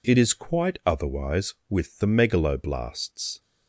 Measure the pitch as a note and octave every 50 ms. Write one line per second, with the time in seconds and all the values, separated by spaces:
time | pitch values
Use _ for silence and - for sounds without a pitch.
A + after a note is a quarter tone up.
0 | - B2 B2 B2 A#2+ - - _ - - E3 E3+ E3+ F#3 F#3 - _ F2+ E2 -
1 | D2+ C#2 C2+ C#2+ C#2 C2+ D2+ F#2 G2 - - _ _ _ G#2 F#2 D#2+ - - -
2 | G#2 G2+ A2 A#2 A#2+ A2 - F2 D#2 D2 C#2 C2+ - C#2+ C#2 B1 A#1+ A#1 - -
3 | - - _ - - - - - _ _ _ _ _